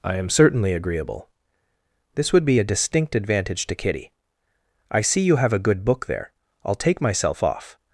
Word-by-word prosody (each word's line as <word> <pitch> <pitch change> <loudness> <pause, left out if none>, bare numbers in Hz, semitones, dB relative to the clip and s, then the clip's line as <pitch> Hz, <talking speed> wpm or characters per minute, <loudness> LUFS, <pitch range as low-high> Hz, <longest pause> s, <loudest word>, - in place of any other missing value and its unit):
"I 95 - -3
am 95 -1 -5
certainly 125 -11 +4
agreeable." 85 -2 -6 0.9
This 145 +1 -1
would 180 -4 +5
be 130 -4 +4
a 105 - +3
distinct 150 +8 0
advantage 105 -3 -2
to - - -5
Kitty. - - -5 0.8
"I 110 - +2
see 190 - +2
you 175 -5 +4
have 125 -4 +1
a 100 - +1
good 95 -1 -1
book 125 +2 0
there. - - -7 0.3
I'll 100 - -2
take 170 - 0
myself 105 -6 -1
off." - - -3
110 Hz, 180 wpm, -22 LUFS, 95-150 Hz, 0.9 s, would